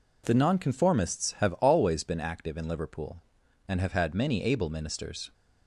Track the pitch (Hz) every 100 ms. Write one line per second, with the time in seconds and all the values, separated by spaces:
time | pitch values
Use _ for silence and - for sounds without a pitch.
0 | _ _ - 120 147 185 147 120 180 143
1 | 85 - - - 104 85 131 165 98 80
2 | - 85 80 82 82 76 80 80 78 -
3 | 76 85 _ _ _ _ - 90 92 95
4 | 82 87 147 110 117 131 82 78 78 -
5 | - - - _ _ _